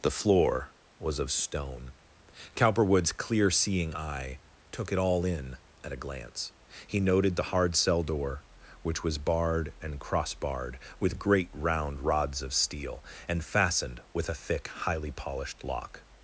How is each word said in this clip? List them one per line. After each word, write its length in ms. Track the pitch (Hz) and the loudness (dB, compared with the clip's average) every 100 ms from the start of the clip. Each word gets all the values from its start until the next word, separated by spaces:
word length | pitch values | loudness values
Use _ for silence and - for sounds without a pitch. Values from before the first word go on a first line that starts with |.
The 80 | 69 | 0
floor 640 | - 104 95 73 64 71 - _ _ | 2 4 6 6 2 -4 -16 _ _
was 220 | 80 73 | -4 -2
of 120 | 69 | -2
stone. 600 | - - 76 69 62 64 - - - - - - | -2 -2 -4 -6 -8 -12 -16 -20 -20 -20 -20 -14
Cowperwood's 560 | - 113 110 101 95 85 | 4 4 6 6 6 4
clear 400 | - - 113 98 | -4 0 4 4
seeing 440 | - - 92 82 | 4 2 0 0
eye 460 | 78 78 69 65 65 - - - | -4 -6 -6 -8 -10 -16 -20 -14
took 220 | - 98 | -8 -2
it 40 | 95 | 0
all 280 | 92 90 90 | 2 2 2
in 320 | 82 65 65 - - | -2 -4 -12 -18 -14
at 80 | 73 | -10
a 60 | 65 | -8
glance. 560 | 69 67 57 - - - - - - | -6 -8 -10 -10 -12 -14 -20 -20 -4
He 140 | 104 | 0
noted 340 | 95 92 95 87 | 4 4 4 0
the 160 | 82 | 0
hard 240 | 92 90 87 | 2 2 2
cell 260 | - 85 | 2 2
door, 440 | 78 76 69 67 - - - - | 2 -2 -2 -6 -12 -20 -20 -6
which 220 | 82 80 | -4 -2
was 140 | 85 76 | -2 -2
barred 560 | 73 82 82 82 76 - | 0 2 2 0 -2 -8
and 180 | 78 71 | -8 -8
cross 340 | - 85 76 | -2 -2 -2
barred 460 | - 71 65 64 64 - - | -4 -4 -4 -6 -10 -16 -2
with 180 | - 65 | -2 0
great 300 | 104 98 90 | 4 4 4
round 480 | 73 82 80 73 71 | -2 0 0 -2 -2
rods 420 | 73 76 71 69 | 0 2 0 -4
of 120 | 67 | -4
steel, 500 | - - 76 65 57 - - - | -2 -2 -4 -8 -10 -14 -14 -4
and 160 | 85 | -4
fastened 560 | 80 107 90 - 65 60 - | 0 2 2 0 -4 -10 -8
with 160 | - - | -6 -4
a 40 | |
thick, 340 | 80 - - - | -6 -4 -4 -4
highly 440 | - - 80 76 | -6 -2 -2 -4
polished 540 | 69 - 67 69 - 65 | -6 -6 -6 -8 -8 -6
lock. 400 | 62 50 - - - | -6 -8 -18 -20 -20